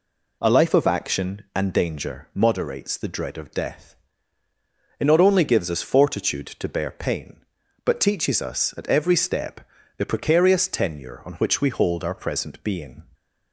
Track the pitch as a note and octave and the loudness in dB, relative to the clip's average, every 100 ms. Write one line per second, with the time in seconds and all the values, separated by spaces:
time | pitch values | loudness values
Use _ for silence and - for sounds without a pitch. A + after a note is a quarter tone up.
0 | _ _ _ _ A2 B2 E3 F3 - F2 | _ _ _ _ 4 4 4 2 2 -2
1 | - - F#2 G2+ - G2 G2 F#2 F2 D2+ | -2 -4 -4 -8 -6 -2 0 0 0 -4
2 | C#2+ C2 - F#2+ A2+ F#2+ D2+ C2+ - - | -8 -10 -10 2 2 2 -4 -8 -8 -8
3 | G2+ - D2+ D#2+ D2 F2+ D2 - - _ | -6 -6 -6 -6 -8 -6 -6 -8 -20 _
4 | _ _ _ _ _ _ _ _ _ _ | _ _ _ _ _ _ _ _ _ _
5 | C#3+ D#3+ G3 G3 D#3 A2+ F2 E2+ - C3+ | 2 6 6 4 4 2 2 -6 2 4
6 | C#3+ - - C#2+ C#2 - F2 D#2+ D2 - | 4 2 -4 -6 -10 -8 -4 -4 -4 -4
7 | - F#2 - - _ _ _ _ - - | -4 -4 -6 -20 _ _ _ _ -2 2
8 | - G3 - A#2+ B1+ - - - - C#3 | 0 0 -2 -2 -4 -4 -6 -6 0 0
9 | D#3 E3+ - D#2+ - - - _ _ _ | 2 0 0 -4 -4 -10 -20 _ _ _
10 | G2+ A2 - E3 F#3 F#3 - - F#2 D2+ | -4 -2 2 4 4 2 0 -2 -2 -4
11 | B1+ B1 - F2+ G#2+ - C#3+ - F#2+ E2+ | -12 -12 -14 -4 -2 0 0 2 0 2
12 | E2 F#2 - D2 D2+ - G#2+ F#2 C#2 B1 | -4 -4 -4 -4 -6 -8 -6 -6 -8 -16
13 | - _ _ _ _ | -20 _ _ _ _